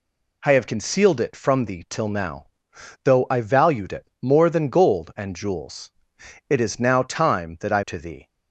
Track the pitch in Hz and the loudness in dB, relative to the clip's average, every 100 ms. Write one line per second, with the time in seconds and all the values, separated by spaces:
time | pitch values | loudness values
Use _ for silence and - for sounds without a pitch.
0 | _ _ _ _ 147 135 110 113 - - | _ _ _ _ 2 2 2 -8 -4 2
1 | 202 131 104 - - 135 110 90 - - | 2 2 -4 -2 0 0 -2 -8 -10 -6
2 | 107 104 90 69 _ _ _ - - - | -4 -4 -6 -8 _ _ _ -20 -20 -4
3 | - 131 - 127 107 131 165 127 92 69 | 2 2 2 -4 2 2 4 0 -6 -12
4 | _ _ 127 147 170 160 147 160 180 92 | _ _ 2 4 4 2 0 2 2 2
5 | 80 - 98 90 104 87 65 - - _ | -6 -10 -10 -6 -6 -6 -8 -18 -20 _
6 | _ _ - - _ 135 110 - 120 127 | _ _ -20 -20 _ -2 -2 0 0 2
7 | 131 - 160 101 82 85 107 101 101 90 | 0 -2 0 0 -6 -8 -2 -2 -2 -10
8 | 82 69 _ _ _ | -12 -16 _ _ _